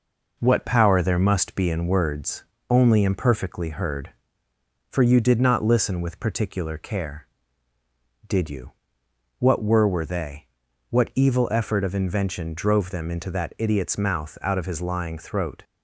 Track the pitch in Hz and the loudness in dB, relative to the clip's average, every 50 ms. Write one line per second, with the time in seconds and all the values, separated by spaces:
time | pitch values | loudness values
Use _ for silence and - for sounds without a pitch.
0 | _ _ _ _ _ _ _ _ 117 120 117 - - - 120 123 113 104 95 92 | _ _ _ _ _ _ _ _ 2 2 2 2 0 0 2 4 6 6 6 4
1 | 85 92 90 87 95 101 101 92 - - _ - 92 87 80 82 85 85 95 95 | 4 2 2 4 4 4 4 2 0 -4 _ -2 -2 0 0 -2 -2 0 0 2
2 | 87 76 73 73 73 - - - _ _ _ _ _ _ 123 127 127 120 113 107 | 0 0 -2 -4 -8 -10 -12 -12 _ _ _ _ _ _ 2 4 6 6 6 4
3 | 101 95 98 - - 127 113 - - - - - 85 80 76 85 95 78 71 71 | 4 2 0 0 2 0 0 2 -2 -8 -6 -6 -6 -6 -4 -4 -4 -4 -4 -6
4 | 71 - _ _ _ _ _ _ _ _ _ _ _ _ _ _ _ _ - 135 | -8 -10 _ _ _ _ _ _ _ _ _ _ _ _ _ _ _ _ 0 2
5 | 127 120 123 123 110 123 123 113 127 127 123 87 - 110 117 113 - - 92 87 | 4 6 4 4 4 4 2 2 2 2 2 2 2 2 2 2 2 -2 -4 -4
6 | 87 85 - _ - 113 - - 110 - - 95 82 78 78 78 - - 110 95 | -4 -6 -6 _ -6 -6 -2 -2 -6 -4 -4 -6 -4 -4 -6 -8 -8 -8 -6 -6
7 | 80 73 73 73 - _ _ _ _ _ _ _ _ _ _ _ _ _ _ _ | -6 -6 -10 -14 -16 _ _ _ _ _ _ _ _ _ _ _ _ _ _ _
8 | _ _ _ _ _ _ 104 95 82 76 73 65 62 - _ _ _ _ _ _ | _ _ _ _ _ _ 0 0 0 -2 -6 -10 -12 -16 _ _ _ _ _ _
9 | _ _ _ _ _ _ _ _ 123 127 123 - 107 104 113 110 107 101 90 85 | _ _ _ _ _ _ _ _ 2 2 2 2 2 2 4 4 4 2 2 -2
10 | 82 76 87 87 80 71 71 71 _ _ _ _ _ _ _ _ _ _ 117 123 | -2 -2 -4 -4 -4 -6 -10 -14 _ _ _ _ _ _ _ _ _ _ 0 0
11 | 120 - _ 131 135 135 120 127 123 - 107 117 107 - 110 101 95 92 95 98 | 0 0 _ 0 2 2 2 0 0 0 0 -2 -2 -2 -2 -2 -2 -2 -2 -2
12 | 95 90 87 101 98 95 - - 82 82 80 82 - 104 104 107 92 - - 85 | -2 -2 -2 -2 -2 -2 -4 -6 -6 -8 -8 -4 0 2 2 2 0 -2 -6 -6
13 | 80 82 85 87 - 92 82 90 85 - - - 113 107 107 101 90 - - - | -4 -4 -4 -4 -6 -4 -4 -4 -6 -6 -6 -4 -2 0 0 0 -2 -2 -4 -2
14 | 101 101 92 78 76 73 - - - 98 98 95 85 92 85 80 90 87 90 90 | -2 -2 -2 -4 -6 -8 -12 -6 -4 -2 -2 -2 -2 -4 -6 -6 -4 -4 -4 -4
15 | 85 82 82 78 - - - 101 90 76 - - - _ _ _ | -4 -6 -8 -10 -10 -6 -4 -4 -4 -4 -8 -12 -20 _ _ _